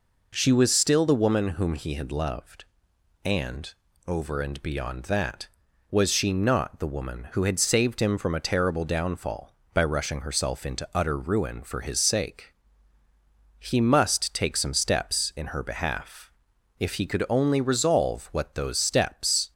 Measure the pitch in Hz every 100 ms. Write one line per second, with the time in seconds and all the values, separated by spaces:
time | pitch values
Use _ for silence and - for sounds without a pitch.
0 | _ _ _ - 135 123 127 - - 147
1 | 165 131 107 107 101 87 87 78 80 73
2 | 65 71 78 60 - - - _ _ _
3 | _ _ 95 95 64 64 - _ _ _
4 | - 85 73 73 71 69 80 71 62 64
5 | 65 101 - - - _ _ _ _ 101
6 | 95 - 104 95 107 120 - - 78 71
7 | 64 62 60 - 92 92 - 113 120 -
8 | 107 101 90 82 - 92 90 82 80 82
9 | 87 87 - 57 - _ _ 82 80 73
10 | - 73 67 - 65 65 71 64 - 87
11 | 80 71 65 107 67 60 - 64 - 64
12 | - 110 80 - - _ _ _ _ _
13 | _ _ _ _ _ _ - 123 117 143
14 | 113 - - - 80 - 73 69 - 87
15 | - - - - 76 71 - - 80 58
16 | - - - _ _ _ _ _ 90 -
17 | 95 95 - 123 143 139 127 123 165 151
18 | 65 58 - 80 - - 67 60 - 135
19 | 92 - - - -